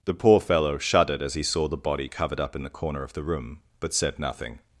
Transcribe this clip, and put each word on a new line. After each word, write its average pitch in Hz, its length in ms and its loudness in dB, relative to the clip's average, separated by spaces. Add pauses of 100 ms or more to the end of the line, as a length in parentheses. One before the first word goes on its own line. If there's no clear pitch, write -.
The 92 100 -2
poor 107 240 8
fellow 76 400 0
shuddered 76 420 2
as 71 140 -4
he 76 80 -4
saw 78 240 0
the 76 100 -4
body 69 300 -4
covered - 320 -4
up 71 160 -4
in 69 80 -6
the 67 80 -10
corner 71 320 -6
of 65 100 -12
the - 80 -8
room, 73 380 -6 (200)
but 80 140 -4
said 73 240 -2
nothing. 62 400 -8 (220)